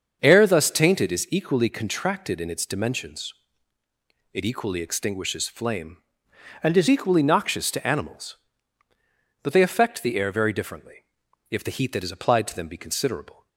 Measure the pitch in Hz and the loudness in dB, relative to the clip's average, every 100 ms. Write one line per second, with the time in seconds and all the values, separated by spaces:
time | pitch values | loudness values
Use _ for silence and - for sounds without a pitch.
0 | _ _ 135 190 214 170 - - 160 190 | _ _ 6 8 8 4 2 2 2 4
1 | 92 87 - 175 - 131 117 - 107 - | 0 -2 -2 -4 -2 0 0 -2 -6 -4
2 | 185 196 - 85 85 85 - 98 113 127 | -4 -4 -6 -6 -6 -6 -6 -4 -4 -4
3 | 76 73 - _ _ _ _ _ _ _ | -10 -14 -16 _ _ _ _ _ _ _
4 | _ _ _ 113 98 123 110 87 82 - | _ _ _ -4 -4 -4 -6 -6 -6 -4
5 | 107 95 85 82 - - 117 104 80 90 | -4 -4 -8 -8 -10 -6 -6 -6 -10 -18
6 | _ _ _ _ - - 160 180 170 269 | _ _ _ _ -20 -4 2 2 4 2
7 | 190 175 143 180 - - - - - 143 | 4 2 4 2 0 -6 -4 -4 -2 -2
8 | 80 - - - _ _ _ _ _ _ | -4 -12 -18 -18 _ _ _ _ _ _
9 | _ _ _ _ 143 190 180 - 233 - | _ _ _ _ 0 2 2 2 0 0
10 | 123 98 98 101 107 101 - 80 - - | -4 -2 -2 0 0 0 -6 -12 -16 -20
11 | _ _ _ _ _ 104 - - 127 101 | _ _ _ _ _ -6 -6 -4 -4 -4
12 | 90 92 - 120 107 - 85 85 82 - | -8 -4 2 2 2 -8 -10 -12 -8 -4
13 | 135 87 71 - _ | -4 -4 -12 -20 _